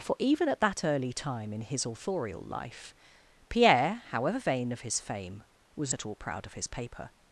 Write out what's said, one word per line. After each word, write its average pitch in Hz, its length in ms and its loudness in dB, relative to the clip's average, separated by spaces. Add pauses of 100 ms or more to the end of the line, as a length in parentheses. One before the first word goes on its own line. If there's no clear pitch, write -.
For - 180 0
even 302 300 4
at - 120 0
that 202 220 2
early 139 300 2
time 110 400 -4
in 107 80 -4
his 120 240 -4
authorial 120 600 -4
life, - 500 -10 (540)
Pierre, 202 600 6
however 151 300 0
vain 127 320 0
of 120 100 -6
his - 180 -2
fame, 101 440 -6 (320)
was 143 180 -2
at - 120 -4
all 107 120 -6
proud - 300 -8
of - 80 -14
his - 120 -6
paper. - 440 -8 (200)